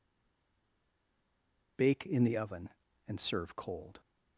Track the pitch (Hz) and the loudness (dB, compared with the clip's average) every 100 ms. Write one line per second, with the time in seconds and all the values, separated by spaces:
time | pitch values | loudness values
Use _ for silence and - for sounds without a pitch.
0 | _ _ _ _ _ _ _ _ _ _ | _ _ _ _ _ _ _ _ _ _
1 | _ _ _ _ _ _ _ - 131 139 | _ _ _ _ _ _ _ 2 4 4
2 | - 143 120 113 107 90 90 _ _ _ | 0 4 4 4 -4 -8 -12 _ _ _
3 | - 101 - 101 85 - - 90 92 - | -8 -4 -2 -2 -4 -8 -8 -10 -10 -20
4 | _ _ _ | _ _ _